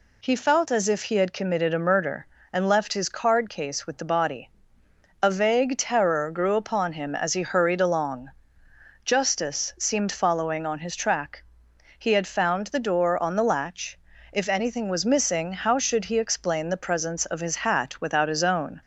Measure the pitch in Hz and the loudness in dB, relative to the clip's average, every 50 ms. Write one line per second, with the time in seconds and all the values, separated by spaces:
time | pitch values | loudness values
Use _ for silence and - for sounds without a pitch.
0 | _ _ _ _ - - 254 - - 294 294 330 330 - 254 220 190 214 208 190 | _ _ _ _ -2 0 0 2 4 4 4 4 4 2 0 0 2 2 0 0
1 | - - 220 202 190 185 - - 196 185 175 160 165 165 160 165 170 180 190 196 | 0 -2 2 2 2 2 0 -4 -2 0 0 2 2 0 0 0 2 2 2 2
2 | 165 143 - - - - - _ - _ - 180 190 190 202 214 208 - - 202 | 2 -2 -6 -8 -12 -18 -20 _ -20 _ -4 0 2 4 4 4 4 0 -4 -4
3 | 180 - - - - 233 226 233 233 208 - - 151 143 143 - - - 143 - | -4 -4 -6 0 2 4 4 4 2 -2 -6 -6 -6 -6 -6 -8 -8 -8 -10 -10
4 | 170 156 165 170 165 156 139 117 120 _ _ _ _ _ _ _ _ _ _ _ | -4 0 0 2 2 0 -2 -6 -12 _ _ _ _ _ _ _ _ _ _ _
5 | _ _ _ _ - 196 190 190 208 220 233 247 262 254 269 - - - 240 233 | _ _ _ _ 2 2 4 4 2 4 4 4 2 0 -2 -4 -4 0 2 4
6 | 196 170 165 151 151 156 165 175 180 196 208 220 214 - 226 208 185 175 156 160 | 4 4 2 0 -2 -4 -2 0 0 2 2 0 0 0 -2 0 0 -2 -2 -6
7 | 147 143 143 - - 165 - 185 175 - - 185 170 170 180 180 190 180 170 160 | -6 -4 -4 -4 -2 -2 -2 -4 -4 0 2 2 2 2 2 2 2 2 2 0
8 | 151 139 131 123 131 139 - - - _ _ - - - - - - - _ _ | 0 -2 -4 -8 -12 -16 -20 -20 -20 _ _ -20 -20 -20 -20 -20 -20 -20 _ _
9 | _ - 247 262 269 262 - - 175 143 143 - - - - - - - 220 208 | _ 2 2 2 2 0 -2 -2 -4 -4 -4 -4 -6 -6 -6 -6 -4 -2 -2 0
10 | 208 196 - - 196 175 170 165 160 160 160 156 160 156 151 151 165 175 - - | -2 -2 -2 0 2 2 2 2 0 -2 -2 -2 -4 -4 -6 -6 -8 -10 -8 -4
11 | - 214 185 151 147 - - - - - - - - _ _ _ _ - - _ | 0 0 0 0 -2 -10 -14 -20 -20 -20 -20 -20 -20 _ _ _ _ -20 -20 _
12 | - 226 214 202 190 - - 208 180 175 175 190 208 - - 285 226 220 180 175 | 0 2 2 2 2 0 0 0 2 2 2 0 -2 -4 -4 -4 0 0 2 2
13 | 175 175 175 - 170 165 180 208 226 233 170 139 143 175 - - - - - - | 4 2 2 2 0 0 0 2 2 2 2 0 -2 -6 -8 -10 -12 -12 -12 -18
14 | _ - - - - - - 202 180 202 196 196 226 240 220 240 226 190 185 175 | _ -20 -20 -20 -20 -4 -4 -2 0 0 0 0 0 -2 -2 -4 -4 -2 -2 0
15 | 185 226 269 285 - - 180 165 160 175 190 185 - 220 240 277 - - 240 226 | 2 2 2 2 2 0 -2 -2 -2 -4 -8 -2 0 2 2 2 0 0 0 -2
16 | 185 185 226 226 220 - - - - 180 165 156 156 170 185 185 - - 175 165 | -2 0 -2 -2 0 -2 -6 -4 -2 -2 0 0 0 -4 -4 -6 -2 -2 -2 -2
17 | 160 165 170 170 - - 175 156 170 170 156 - - 226 202 143 123 - - - | -2 -4 -4 -4 -4 -4 -4 -4 -4 -4 -4 -2 0 0 0 0 0 -4 -8 -8
18 | 170 156 - 151 151 151 156 151 175 180 185 170 147 - - - _ | -6 0 0 0 2 2 0 0 0 0 0 0 -2 -6 -10 -14 _